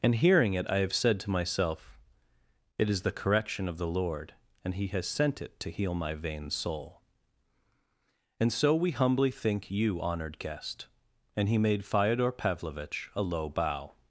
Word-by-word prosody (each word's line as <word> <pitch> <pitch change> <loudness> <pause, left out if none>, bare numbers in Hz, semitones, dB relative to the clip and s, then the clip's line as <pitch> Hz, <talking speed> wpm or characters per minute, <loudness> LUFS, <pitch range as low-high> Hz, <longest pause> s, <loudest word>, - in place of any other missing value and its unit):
And 120 -1 +6
hearing 160 - +7
it 90 -1 -2
I 95 - +2
have 95 0 +1
said 115 -5 +4
to 100 - -8
myself: 90 -2 -1 0.8
it 110 - +2
is 100 -3 0
the - - +1
correction 105 -1 0
of 85 -2 -5
the 85 -1 -2
Lord 85 -3 -3 0.3
and 90 0 -3
He 100 +1 -2
has 95 -2 -3
sent 145 +4 +1
it - - -11
to 105 -3 -5
heal 95 -3 -2
my 80 -3 -3
vain 75 -2 -6
soul.' 75 0 -4 1.4
And 115 +1 +3
so 145 +6 +4
we 175 +2 +2
humbly 130 -1 +3
think 110 -6 -2
you, 100 -2 0
honored 80 -3 -4
guest!" - - -7 0.5
and 105 -1 +1
he 115 +2 +3
made 105 -2 +2
Fyodor 115 +5 +3
Pavlovitch 85 - -4
a 100 - 0
low 85 -5 -2
bow. 70 - -2
100 Hz, 175 wpm, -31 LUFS, 85-110 Hz, 1.4 s, hearing